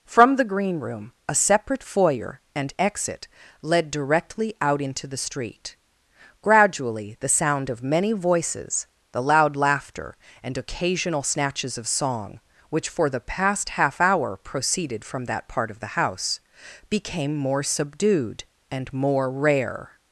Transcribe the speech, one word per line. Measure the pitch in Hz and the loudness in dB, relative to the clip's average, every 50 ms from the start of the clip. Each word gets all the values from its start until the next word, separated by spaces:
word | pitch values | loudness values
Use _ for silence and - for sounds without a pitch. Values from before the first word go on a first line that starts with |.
| _ | _
From | - - 233 233 262 277 | 2 8 8 8 8 8
the | 247 262 | 2 0
green | 202 190 196 202 190 175 156 | 0 0 -2 0 0 -2 -2
room | 123 113 120 107 104 120 _ _ _ - | -4 -6 -8 -8 -12 -14 _ _ _ -2
a | 151 | 0
separate | - - - 196 214 - - 269 254 - | 0 4 4 4 4 4 -2 -4 -4 -4
foyer | - - 202 185 165 139 117 95 95 - - _ _ _ | -4 2 4 4 4 4 0 -4 -10 -12 -14 _ _ _
and | 151 135 139 - | -4 -4 -4 -2
exit | - 180 202 - - - - 87 - - _ _ - - - - _ | 0 0 0 0 -2 -6 -6 -6 -10 -14 _ _ -20 -20 -20 -20 _
led | - 156 170 170 160 147 | -2 2 2 2 2 0
directly | 139 147 143 135 151 170 - _ - - 220 220 - _ | -4 -4 0 2 2 2 2 _ -6 -4 -4 -4 -2 _
out | 147 143 143 139 | 0 2 2 2
into | 143 135 135 - - | 0 -4 -6 -8 -10
the | 139 135 | -8 -8
street. | 127 - - - 143 120 104 - _ _ - - _ _ _ _ _ _ _ _ _ - - _ _ | -8 -8 -8 -6 -8 -8 -8 -10 _ _ -18 -18 _ _ _ _ _ _ _ _ _ -20 -20 _ _
Gradually | - 202 214 214 208 202 151 - 135 117 110 107 104 101 110 _ | 2 6 8 8 8 6 4 -2 -4 -4 -4 -4 -8 -10 -10 _
the | - 135 | -2 0
sound | - - 170 147 147 139 135 131 | 2 2 2 2 0 0 -2 -4
of | 123 113 127 | -6 -4 -2
many | 131 156 165 196 214 | 0 2 2 2 0
voices, | 226 196 170 180 175 170 156 - - - - - - - - _ _ _ _ _ - | -2 0 2 2 2 2 2 -2 -6 -8 -8 -6 -6 -6 -6 _ _ _ _ _ -6
the | 120 | -2
loud | 127 143 151 156 156 147 147 | 2 4 6 6 6 4 2
laughter | 139 143 143 143 139 - - _ - 78 - - _ _ - - - - | 2 2 2 2 0 -2 -10 _ -12 -12 -12 -16 _ _ -20 -20 -12 -10
and | 123 131 | -8 -8
occasional | 131 - - - - 180 175 185 160 - 180 165 143 135 | -8 -8 -8 -6 -4 -2 -2 0 0 -2 -2 -2 -2 -2
snatches | - - 156 143 139 135 - - 131 - | -2 -2 -2 -2 -2 -2 -6 -6 -6 -8
of | 123 110 | -8 -4
song | - - - 147 135 123 113 101 98 95 107 _ _ _ _ _ _ | -4 -2 -2 -2 -2 -2 -4 -8 -10 -14 -20 _ _ _ _ _ _
which | 151 160 - | -4 -4 -4
for | - - - 165 143 | -4 -2 0 0 0
the | 127 120 | 0 -4
past | _ - - - 190 196 208 - - - | _ -8 -4 0 0 0 0 -2 -6 -8
half | - - 160 139 - - | 0 0 0 0 2 2
hour | 175 185 196 170 131 110 95 | 2 4 4 2 0 -4 -6
proceeded | - _ - - 139 123 - - 190 175 135 117 104 - | -10 _ -8 -6 -4 -2 -2 -2 -2 -4 -6 -8 -10 -10
from | - - 131 123 | -8 -8 -8 -6
that | 113 113 101 - | -4 -6 -6 -8
part | - - 127 113 110 | -6 -4 -4 -4 -4
of | 107 - | -6 -12
the | - - - | -12 -6 -2
house, | 175 160 117 92 - - - - - _ _ _ - - - - - - _ | -2 -2 -2 -2 -6 -6 -6 -6 -8 _ _ _ -20 -20 -20 -20 -20 -6 _
became | 208 208 _ - - 160 139 143 151 | -4 -4 _ -4 -6 -4 -4 -2 -2
more | 147 139 131 135 139 143 | -2 0 0 0 0 -2
subdued | - - - 147 143 143 - 202 214 202 156 123 104 - - - _ _ _ _ _ | -2 -2 -4 -4 -6 -4 0 2 2 2 2 0 -4 -8 -12 -16 _ _ _ _ _
and | 139 131 131 - | -8 -8 -8 -6
more | 135 131 135 139 139 135 131 127 | -4 -2 0 2 2 0 0 -2
rare. | 131 135 143 151 147 135 120 98 92 98 110 - - _ _ _ | -2 0 2 2 2 2 0 -2 -6 -10 -12 -16 -20 _ _ _